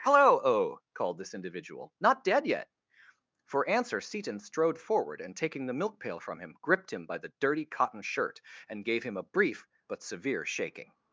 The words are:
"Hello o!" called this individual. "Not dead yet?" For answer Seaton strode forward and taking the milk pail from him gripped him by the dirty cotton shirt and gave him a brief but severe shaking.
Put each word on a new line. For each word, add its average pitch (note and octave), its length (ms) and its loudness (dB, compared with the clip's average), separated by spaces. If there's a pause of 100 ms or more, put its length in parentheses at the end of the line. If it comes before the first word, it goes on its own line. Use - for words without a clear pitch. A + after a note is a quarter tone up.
"Hello C4+ 400 8
o!" G#2+ 380 4 (140)
called F2+ 240 -2
this F#2+ 160 -10
individual. E2+ 640 -10
"Not B3+ 240 4
dead B3+ 240 2
yet?" - 240 -2 (760)
For C#3 240 0
answer G#3 320 0
Seaton C#3 380 -8
strode D#3+ 400 0
forward G#2+ 420 -2
and - 160 -10
taking C#3 300 -4
the B2+ 100 -4
milk G#3 220 -4
pail F2+ 200 -6
from E2+ 200 -10
him E2 200 -14
gripped F#3 320 0
him F2 140 -8
by F2 140 -6
the E2 200 -12
dirty D3+ 260 0
cotton A#2+ 360 -2
shirt - 400 -4 (260)
and G#2+ 160 -10
gave A2+ 200 0
him A2+ 120 -6
a F#2 140 -8
brief - 380 0 (220)
but G2 120 -8
severe A2 440 -4
shaking. - 480 -6 (200)